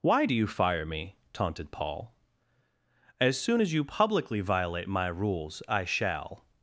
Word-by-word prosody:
"Why 275 +6 +5
do 290 - +3
you 110 -2 +3
fire 90 -4 +1
me?" 80 +4 -7 0.2
taunted - - -4
Paul. - - -6 1.1
"As 130 +1 +4
soon 235 - +3
as 205 -6 +3
you 155 -1 +2
publicly 200 - +1
violate 90 -3 -1
my 95 -2 0
rules, 85 -4 -3
I - - +1
shall." - - -2
100 Hz, 155 wpm, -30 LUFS, 85-145 Hz, 1.1 s, Why